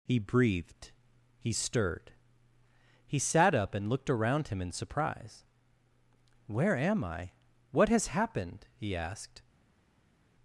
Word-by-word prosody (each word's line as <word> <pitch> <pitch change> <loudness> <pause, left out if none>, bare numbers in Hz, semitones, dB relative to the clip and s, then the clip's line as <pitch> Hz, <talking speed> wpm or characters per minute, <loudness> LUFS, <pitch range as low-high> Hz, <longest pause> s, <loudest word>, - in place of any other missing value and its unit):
He 125 0 +1
breathed, 105 - 0 0.5
he 115 -2 -3
stirred, - - -1 0.9
he 140 +4 -2
sat 165 +8 +6
up 100 0 0
and 105 +1 -3
looked 135 +3 -2
around 135 +3 +1
him 100 -4 -5
in 90 -1 -6
surprise. - - -5 1.0
"Where 165 - +1
am 205 +3 +1
I? 90 +1 -8 0.4
What 200 +9 +6
has 230 -3 +4
happened?" 170 - -3
he 105 -5 -5
asked. 85 +5 -8
120 Hz, 120 wpm, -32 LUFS, 100-160 Hz, 1.0 s, sat